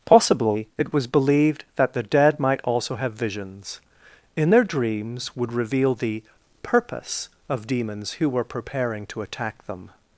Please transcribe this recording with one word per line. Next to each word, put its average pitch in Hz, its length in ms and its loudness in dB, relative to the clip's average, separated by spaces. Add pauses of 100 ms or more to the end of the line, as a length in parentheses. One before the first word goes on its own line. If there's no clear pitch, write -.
Possibly 110 600 4 (100)
it 151 140 -2
was 135 160 0
believed 147 580 2 (120)
that 131 160 2
the 120 100 -2
dead 143 360 4
might 135 240 0
also 120 320 -2
have 117 180 -6
visions 101 680 -8 (560)
in 160 180 2
their 233 140 6
dreams 117 720 -4
would 117 180 -4
reveal 123 420 0
the 110 280 -4 (400)
"purpose" - 680 -2 (200)
of 110 180 -6
demons 110 460 -4
who 156 160 -2
were 123 160 -2
preparing 117 640 -6
to 110 160 -8
attack - 440 -8
them. 90 240 -12 (260)